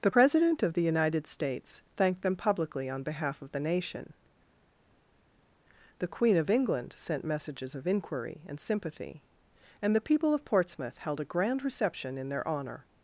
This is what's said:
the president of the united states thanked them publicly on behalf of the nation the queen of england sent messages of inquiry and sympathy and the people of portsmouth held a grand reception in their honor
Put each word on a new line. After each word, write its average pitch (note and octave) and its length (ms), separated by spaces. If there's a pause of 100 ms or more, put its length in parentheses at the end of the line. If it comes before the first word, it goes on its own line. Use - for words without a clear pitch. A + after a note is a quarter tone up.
the G3 100
president D4+ 540
of E3 140
the F3 80
united D#3+ 420
states - 560 (140)
thanked F#3 260
them F#3 140
publicly E3 520
on C3+ 140
behalf D3 400
of C3+ 100
the C#3+ 80
nation D#3+ 540 (1800)
the F3+ 100
queen A3+ 300
of D3+ 120
england G3+ 460
sent - 300
messages D3 500
of C#3 100
inquiry D3+ 600
and D3 120
sympathy E3 640 (600)
and G#3 120
the A3 80
people D4+ 320
of D4 120
portsmouth F3 540
held D3 200
a D3 60
grand A#3 360
reception F3 560
in C3+ 120
their C#3 180
honor C3+ 380 (180)